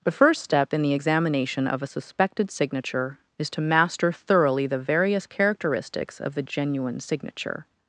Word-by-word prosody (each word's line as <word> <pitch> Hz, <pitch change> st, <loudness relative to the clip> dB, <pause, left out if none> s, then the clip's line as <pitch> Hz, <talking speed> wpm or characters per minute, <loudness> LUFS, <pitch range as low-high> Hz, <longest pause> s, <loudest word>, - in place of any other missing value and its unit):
The 175 Hz, -, -1 dB
first 300 Hz, +4 st, +7 dB
step 140 Hz, -2 st, +1 dB
in 155 Hz, -, +1 dB
the 145 Hz, -1 st, +2 dB
examination 140 Hz, -3 st, +1 dB
of 135 Hz, 0 st, -3 dB
a -, -, -3 dB
suspected 190 Hz, -, -2 dB
signature 130 Hz, -1 st, -3 dB, 0.2 s
is 150 Hz, -1 st, -4 dB
to 160 Hz, -, -5 dB
master 165 Hz, +2 st, +3 dB
thoroughly 145 Hz, -8 st, +3 dB
the 135 Hz, 0 st, -2 dB
various 180 Hz, +9 st, +1 dB
characteristics 200 Hz, -6 st, -1 dB
of 140 Hz, -, -6 dB
the 145 Hz, -, -2 dB
genuine 140 Hz, -3 st, -3 dB
signature. -, -, -6 dB
150 Hz, 160 wpm, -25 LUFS, 135-175 Hz, 0.2 s, first